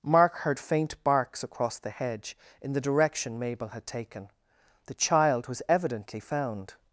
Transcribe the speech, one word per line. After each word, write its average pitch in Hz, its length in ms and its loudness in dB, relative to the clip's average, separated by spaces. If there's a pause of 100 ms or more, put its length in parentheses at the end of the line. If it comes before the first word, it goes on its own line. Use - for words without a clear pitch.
Mark 165 340 6
heard 139 220 -2
faint - 460 -2
barks 139 400 0
across 120 340 -4
the - 120 -10
hedge 113 480 -8 (240)
in 135 100 -8
the 139 100 -2
direction 139 560 0
Mabel 120 320 -6
had 110 160 -14
taken. 110 440 -10 (580)
The - 80 -12
child 151 540 2
was 123 200 -8
evidently 127 520 0
found. 113 540 -6 (200)